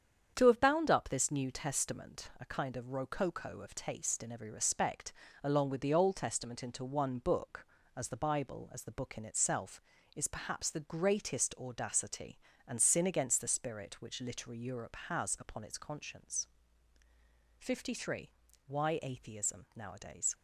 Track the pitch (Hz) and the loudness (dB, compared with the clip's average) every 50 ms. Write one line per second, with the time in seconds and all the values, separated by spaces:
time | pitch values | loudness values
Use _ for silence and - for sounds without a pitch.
0 | _ _ _ _ _ _ _ - 254 247 233 - - 269 294 320 330 262 160 - | _ _ _ _ _ _ _ 10 10 10 10 10 6 6 6 6 6 6 6 6
1 | - - 147 135 - - 151 139 135 131 - - - 147 131 - - - 139 - | 4 0 0 0 2 2 2 0 0 0 -2 -2 -4 -2 0 0 0 0 -4 -8
2 | - - - - - - - - 127 _ - - 147 131 120 127 117 127 131 135 | -8 -12 -12 -12 -14 -14 -12 -14 -12 _ -2 -2 -2 -2 -2 -6 -6 -4 -2 -4
3 | 135 - - - 208 175 - - - 113 104 101 98 - - - - - - - | -2 -4 0 2 2 2 2 -2 -8 -8 -8 -8 -12 -10 -10 -8 -6 -6 -6 -4
4 | - - - - 117 113 120 113 113 107 - - - - - - 190 135 - - | -2 -2 -2 -2 -4 -8 -8 -8 -8 -10 -4 -2 0 0 2 2 2 0 0 -4
5 | - - - - - - - - - 143 143 147 143 139 135 123 - 143 147 165 | -12 -14 -14 -14 -20 -20 -16 -4 0 4 4 4 4 4 0 0 2 4 6 6
6 | 190 190 190 - - 117 - - - 117 120 - - 123 - - 131 131 139 147 | 6 6 4 0 -4 -2 -2 -4 -4 -6 -8 -8 -8 -8 -6 -6 -6 -2 0 0
7 | 139 131 127 120 - 175 160 - - _ - - - _ _ _ _ _ _ 131 | 2 2 0 0 4 4 4 4 2 _ -14 -18 -18 _ _ _ _ _ _ -8
8 | 123 - - - 156 151 151 147 135 - - 113 117 113 120 - - - 113 - | -6 -6 -4 0 2 2 2 2 0 -2 -6 -10 -10 -10 -12 -12 -12 -10 -6 -6
9 | 131 - - 110 110 104 - - - - 160 113 95 - - - _ _ _ _ | -6 -6 -6 -10 -10 -6 0 2 2 2 2 0 -2 -6 -14 -20 _ _ _ _
10 | _ _ - - 143 - - - - - 175 - - - - 165 147 - - 160 | _ _ -6 -4 -4 -4 -4 -6 -4 -4 -4 -2 -4 -4 -4 -4 -6 -6 -2 2
11 | 175 196 202 214 - - - 123 - - - - 127 127 117 - 120 101 - - | 4 4 4 2 0 -4 -2 0 0 -2 -2 -6 -10 -8 -6 -6 -6 0 0 0
12 | - - - - - 58 - - - - - _ _ - 127 117 - - - 170 | 0 -2 -10 -10 -10 -12 -14 -18 -20 -20 -20 _ _ -8 2 4 6 6 6 6
13 | 170 190 170 165 135 120 - - - 117 - - - 123 110 104 98 - - - | 4 4 2 2 2 2 2 0 2 0 -2 -2 -2 -6 -6 -6 -10 -10 -12 -12
14 | 120 113 - - 127 123 113 - - 123 120 117 117 127 127 120 113 - - - | -10 -10 -8 -6 -6 -6 -6 -6 -8 -8 -8 -6 -4 -4 -4 -4 -6 -8 -12 -12
15 | - - 175 147 110 - - - - - - 117 107 - - - - - 151 143 | -8 -4 -2 -2 0 -2 -4 -6 -6 -10 -8 -8 -8 -8 -10 -10 -8 -8 -8 -8
16 | - - - - - _ - - - - _ _ _ _ _ _ _ _ _ - | -8 -10 -12 -12 -12 _ -4 -4 -4 -6 _ _ _ _ _ _ _ _ _ -20
17 | - _ _ _ _ _ _ _ _ _ _ _ - - 254 - - - 233 - | -20 _ _ _ _ _ _ _ _ _ _ _ -2 -2 -2 -2 -2 -6 -6 -4
18 | - - 135 95 - - _ _ _ _ - _ _ - 135 143 151 156 165 - | -4 -4 -4 -4 -6 -14 _ _ _ _ -20 _ _ -4 -2 0 2 2 2 0
19 | - 135 131 - - - 107 104 104 - - - - _ _ 117 107 95 - - | -2 -4 -6 -6 -10 -12 -8 -4 -4 -4 -4 -6 -18 _ _ -10 -10 -10 -10 -12
20 | - - - - - - - _ | -14 -14 -10 -4 -4 -4 -2 _